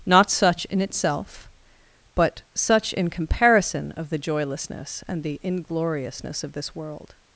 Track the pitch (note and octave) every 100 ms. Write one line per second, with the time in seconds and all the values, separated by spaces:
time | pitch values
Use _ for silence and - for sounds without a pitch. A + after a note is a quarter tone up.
0 | - F#3 G#3 - F#3 F3 - G3 F#3+ -
1 | E3 D3 - - - - _ _ _ _
2 | _ - E3 - _ - - A3 - -
3 | E3+ F3 D#3+ - A#3+ A3 - D3 D3 -
4 | D3+ D#3 D3+ D3+ C#3+ C#3 - - D3 -
5 | - F3 D3+ C#3+ F#3+ F3+ D#3+ E3 E3 D3+
6 | A#2+ - - D3+ C#3+ D3 - D#3+ D#3 D3+
7 | - - _